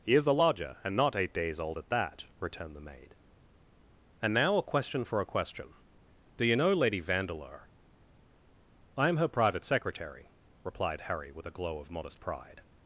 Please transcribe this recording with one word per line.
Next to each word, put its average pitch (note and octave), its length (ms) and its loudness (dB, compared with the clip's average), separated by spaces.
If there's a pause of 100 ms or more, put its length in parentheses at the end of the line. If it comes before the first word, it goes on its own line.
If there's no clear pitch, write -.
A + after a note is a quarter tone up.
"He A#2 140 4
is D3 100 6
a C#3+ 80 4
lodger, C#3+ 500 2
and F#2+ 120 -4
not C3 200 4
eight F#2+ 180 0
days E2 260 -2
old D#2+ 200 -4
at D#2 120 -10
that," G#2 380 -2 (120)
returned E2 360 -8
the D2 60 -14
maid. C#2 360 -18 (1040)
"And A2 120 2
now D#3 240 4
a F3 60 2
question C3+ 400 -2
for A2+ 160 0
a F#2+ 60 2
question: - 480 -4 (640)
Do A#2+ 80 0
you A#2 100 4
know E3 180 4
lady A#2 280 2
Vandeleur?" E2 680 -4 (1300)
"I C#3+ 120 4
am F3 80 2
her D#3+ 100 2
private G2+ 380 2
secretary," E2+ 680 -4 (320)
replied F2 380 -4
Harry D2 300 -6
with D#2 160 -12
a E2+ 40 -8
glow E2 280 -6
of D2 120 -14
modest D#2 320 -10
pride. - 420 -10 (220)